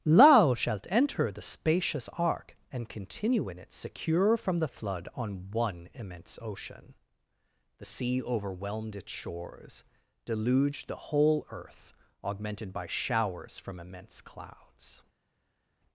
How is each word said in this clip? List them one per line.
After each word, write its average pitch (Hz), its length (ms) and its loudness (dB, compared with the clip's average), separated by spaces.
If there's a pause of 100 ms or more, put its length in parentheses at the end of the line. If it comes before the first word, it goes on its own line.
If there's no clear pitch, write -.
"'Thou 185 520 10
shalt 110 340 -2
enter 190 420 2
the 98 120 -10
spacious - 640 0
ark, - 480 -2 (140)
and 120 180 -6
continue 147 600 0
in 87 100 -8
it - 120 -14
secure 185 640 2
from 185 220 0
the 160 100 0
Flood 95 480 -4
on 98 360 -6
one 98 420 -2
immense 90 480 -10
ocean.'... - 540 -10 (840)
The 104 60 -6
sea 127 380 0
overwhelmed 104 760 -4
its - 140 -12
shores, - 760 -8 (400)
deluged 127 640 0
the - 240 -8
whole 151 380 4
earth, - 420 -14 (300)
augmented 101 500 -4
by 90 140 -4
showers 95 720 -2
from 95 200 -8
immense 90 420 -10
clouds." - 840 -16 (920)